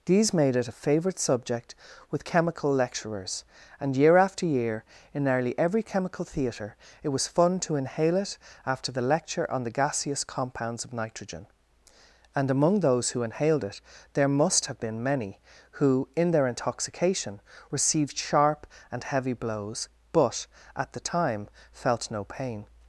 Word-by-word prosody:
These 205 +4 +5
made 140 -7 +4
it 125 0 +1
a 115 - -12
favourite 165 +5 +1
subject 120 -3 -1 0.3
with 150 -4 -5
chemical 165 -4 +1
lecturers, 110 -7 -2 0.4
and 135 -2 -1
year 155 +5 +9
after 190 0 +5
year, 115 -7 -1 0.3
in 145 -1 -1
nearly 125 -2 +1
every 215 +7 +2
chemical 185 -2 -3
theatre, 120 -10 -5 0.3
it 150 - -1
was 135 -1 +1
fun 175 +1 +3
to 160 -4 -1
inhale 155 +5 +1
it 195 0 -1 0.3
after 130 0 -2
the 130 - -2
lecture 155 +5 0
on 130 -1 -2
the 115 - -5
gaseous 140 +2 0
compounds 115 -3 -5
of - - -17
nitrogen; 110 -1 -8 0.9
and 135 -1 0
among 150 +10 +4
those 125 -7 +3
who 125 -2 -2
inhaled 145 +4 +1
it 100 - -10 0.3
there 140 -1 +4
must 150 +6 +4
have 135 - -9
been 115 0 -6
many 130 -8 -2 0.3
who, 135 -1 +2
in 170 +1 +3
their 145 -5 +4
intoxication, 125 - -2 0.3
received 145 0 +2
sharp 150 -1 +3 0.2
and 120 0 -7
heavy 130 -2 -1
blows, 110 -2 -6 0.2
but, - - +3 0.3
at - - -4
the - - -9
time, 145 -13 -1 0.2
felt 120 -2 -1
no 105 -3 -5
pain. 115 -3 -8
135 Hz, 155 wpm, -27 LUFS, 120-160 Hz, 0.9 s, year